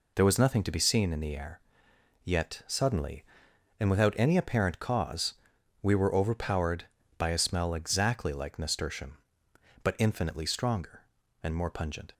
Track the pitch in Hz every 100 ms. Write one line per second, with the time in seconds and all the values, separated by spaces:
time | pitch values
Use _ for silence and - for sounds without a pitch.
0 | _ - 98 95 131 113 90 85 - 117
1 | 95 78 76 71 71 - _ _ _ _
2 | _ _ - 87 80 - - - 135 98
3 | 71 - - - _ _ _ _ 101 98
4 | 107 104 123 180 - 120 92 - - 120
5 | 85 - - - _ _ _ _ 98 101
6 | 98 95 101 113 - 98 85 87 - _
7 | _ _ 82 85 - 90 87 82 80 95
8 | 107 120 80 71 71 - 78 - 71 -
9 | 69 69 _ _ _ _ _ - 98 -
10 | 110 - 82 - 80 - 123 110 76 -
11 | _ _ _ _ 85 80 87 - 80 -
12 | -